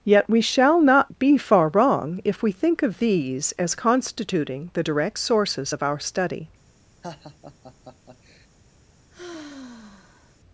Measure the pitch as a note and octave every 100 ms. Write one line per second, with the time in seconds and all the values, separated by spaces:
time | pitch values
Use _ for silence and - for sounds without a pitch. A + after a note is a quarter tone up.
0 | - G3+ - A3+ A3 - C4 E4+ C#4+ C4+
1 | - - C4+ C#4+ - G3 D#3 G3 C4 E3
2 | D3 F3+ G#3 F#3+ A3 F#3 E4 E4 C4+ E3+
3 | A#3 F#3 C3 C3 - - F3 - A3+ B3+
4 | - - G#3 F3+ C#3+ C3 E3+ - E3 D3
5 | E3+ - - A3 G3 - C#3 D3 C#3+ D3
6 | - - F3+ C#3 D#3 _ _ _ _ _
7 | F3 D3+ D3+ D3 C#3+ _ C3 _ C3+ _
8 | _ B2 _ _ _ _ _ _ _ _
9 | _ - F4 E4 D4 C#4 B3+ A#3 G#3+ G3
10 | F#3 _ _ _ _